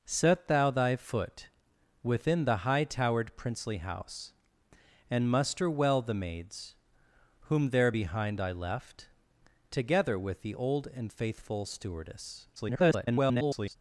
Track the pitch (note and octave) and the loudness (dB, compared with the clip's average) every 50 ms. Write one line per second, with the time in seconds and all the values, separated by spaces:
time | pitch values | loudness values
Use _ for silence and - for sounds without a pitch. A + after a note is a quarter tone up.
0 | _ - - - - E3 F3+ - - - D#3 C#3+ C#3 C#3 B2+ C3 B2+ B2 B2+ B2 | _ -4 -2 4 6 6 6 4 2 0 2 4 4 4 4 2 2 2 2 -2
1 | - - - A2 F2+ - _ - - - _ _ _ _ _ _ _ _ _ _ | -4 -4 -2 -2 -2 -2 _ -18 -20 -20 _ _ _ _ _ _ _ _ _ _
2 | - A#2+ A#2+ A#2 - D#3 E3+ F3 D3+ B2+ A2+ F#2+ F2+ C3 C3+ C#3+ D#3 D3 - C3 | 0 0 0 2 2 2 2 2 2 2 0 0 2 2 2 2 0 0 -2 0
3 | C3 A#2+ A#2 A#2 A2+ - - - - B2 A#2 - - A#2 G#2+ F#2 D#2+ F#2+ F2 F#2 | 0 2 2 0 -2 -4 -8 -8 -6 -6 -6 -4 -6 -6 -6 -6 -6 -6 -8 -8
4 | - - - - - - _ _ _ _ _ _ _ _ - _ _ _ _ _ | -10 -12 -14 -14 -14 -16 _ _ _ _ _ _ _ _ -20 _ _ _ _ _
5 | _ _ B2 A#2+ A#2+ A#2+ B2 C3 C#3+ - - - F#3 E3+ D#3 C#3+ C#3+ C#3 C#3 C3 | _ _ 0 2 2 4 4 2 2 0 -2 -2 -2 -2 2 2 2 4 4 2
6 | A#2 A#2 G#2+ G2+ F#2+ E2+ E2 E2+ E2+ F#2+ - - - - - _ _ _ _ _ | 0 -2 -4 -4 -4 -6 -6 -8 -10 -12 -14 -14 -16 -16 -20 _ _ _ _ _
7 | _ _ _ _ _ _ _ _ - - D#3 D3+ D3 C3 B2 B2+ B2 A#2+ G#2+ A2+ | _ _ _ _ _ _ _ _ -4 0 2 2 2 4 4 4 4 4 4 2
8 | G#2 E2+ E2+ A2 G#2+ G#2 G#2 G2+ F#2+ F#2 F2+ F2 F2 F2 G2+ B2+ - - - - | -2 0 -2 -2 -2 -2 -2 -2 -2 -2 -2 -4 -4 -4 -4 -4 -6 -12 -20 -20
9 | - - _ _ _ _ _ _ _ - _ _ _ _ - C#3+ B2 A#2 E3 F#3+ | -20 -20 _ _ _ _ _ _ _ -20 _ _ _ _ -4 -4 0 2 2 2
10 | F#3 C3+ G#2+ F#2 F#2+ G2 F2+ - - A2 G2+ - B2 C3 C#3 D3 C#3 - - B2+ | 4 2 0 -2 -2 -4 -6 -4 -6 -8 -6 -4 -2 0 0 -2 -2 -6 -8 -8
11 | A#2 G#2 - - A#2 A2 A2 - - - A2 G#2 G2+ - - - - G2 F2 D#2+ | -8 -8 -4 -4 -4 -4 -4 -6 -8 -6 -4 -4 -4 -6 -8 -8 -8 -8 -8 -8
12 | D#2+ E2+ G2+ - - - - - - - _ - - G#2+ B2 - F3+ E3 - G2 | -8 -10 -14 -14 -14 -14 -16 -16 -20 -20 _ -8 -4 -4 2 4 4 4 4 4
13 | - A#2+ A#2 B2+ C3+ C3+ B2 A#2+ D3 D3 C#3 - G#2 G2 - _ | 0 0 2 4 4 4 2 2 0 0 -2 -2 -4 -6 -6 _